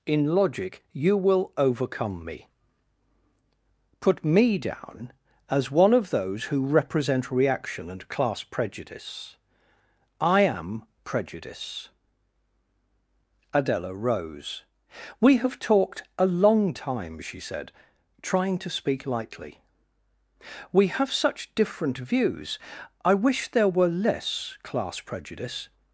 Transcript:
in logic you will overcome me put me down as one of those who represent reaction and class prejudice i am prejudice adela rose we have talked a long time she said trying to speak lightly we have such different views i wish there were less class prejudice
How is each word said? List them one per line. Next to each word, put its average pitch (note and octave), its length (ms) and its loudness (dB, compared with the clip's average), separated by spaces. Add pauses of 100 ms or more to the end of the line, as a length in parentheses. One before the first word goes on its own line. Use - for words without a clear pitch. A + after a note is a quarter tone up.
in D3+ 280 2
logic D3 580 0
you E3 240 2
will F#3+ 420 2
overcome A#2+ 680 0
me E2 220 -10 (1500)
put - 260 2
me G3+ 320 4
down - 560 -8 (360)
as C3+ 200 0
one F3+ 240 6
of A#3+ 160 2
those G2+ 360 -2
who C3+ 200 -2
represent C#3 640 2
reaction C3 580 0
and F#2+ 180 -10
class A#2 360 -2
prejudice - 920 -8 (840)
i F3+ 220 4
am G#2+ 440 -2 (200)
prejudice - 840 -8 (1600)
adela G#2 420 0
rose F#2+ 680 -4 (560)
we B3+ 160 8
have B3+ 240 -2
talked - 420 2 (160)
a F#3 60 6
long F#3+ 480 4
time F2+ 480 -6
she - 180 -12
said D#2 320 -8 (500)
trying F#3 380 0
to F#3 100 -8
speak - 380 -4
lightly A2 520 -6 (1120)
we G3 140 6
have C4 260 -2
such - 420 -2
different D#3 440 -2
views B2+ 600 -2 (460)
i F#3 80 6
wish A3+ 360 0
there G#3+ 200 2
were F3+ 340 2
less - 600 -4
class G2+ 360 -6
prejudice - 680 -10 (240)